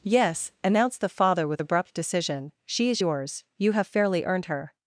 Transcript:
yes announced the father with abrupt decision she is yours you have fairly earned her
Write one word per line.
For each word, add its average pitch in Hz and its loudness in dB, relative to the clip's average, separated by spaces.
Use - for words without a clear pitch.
yes 202 0
announced 214 2
the 190 -2
father 180 2
with 151 -4
abrupt 170 -2
decision 156 -4
she 240 0
is 226 -2
yours 151 -4
you 208 2
have 208 0
fairly 196 0
earned 185 -2
her 147 -6